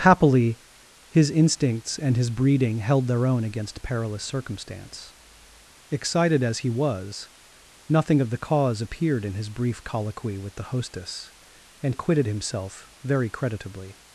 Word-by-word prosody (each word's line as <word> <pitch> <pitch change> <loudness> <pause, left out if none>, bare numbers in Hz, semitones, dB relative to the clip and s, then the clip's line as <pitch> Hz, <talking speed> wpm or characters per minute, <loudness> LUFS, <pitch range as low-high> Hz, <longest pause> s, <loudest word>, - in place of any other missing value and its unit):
Happily, 130 -11 +7 0.5
his 155 -3 +6
instincts 145 -7 +2
and 135 -5 +1
his 120 -1 +1
breeding 130 -1 +3
held 130 +3 +2
their 125 0 +2
own 125 -3 +2
against 105 -2 -7
perilous 115 -4 -4
circumstance; 125 -8 -9 0.8
excited 165 0 +2
as 115 0 -1
he 125 - +1
was, 115 -7 -3 0.6
nothing 155 -1 +4
of 130 -4 0
the 120 - -2
cause 130 -5 +1
appeared 125 - -2
in 100 -2 -6
his 105 +1 -6
brief 120 +1 -3
colloquy 110 -2 -6
with 100 +1 -11
the - - -11
hostess, 125 -2 -7 0.5
and 135 -3 0
acquitted 145 +3 +1
himself 100 -2 -6
very 130 -4 +1
creditably. 100 -5 -7
120 Hz, 140 wpm, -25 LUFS, 110-140 Hz, 0.8 s, Happily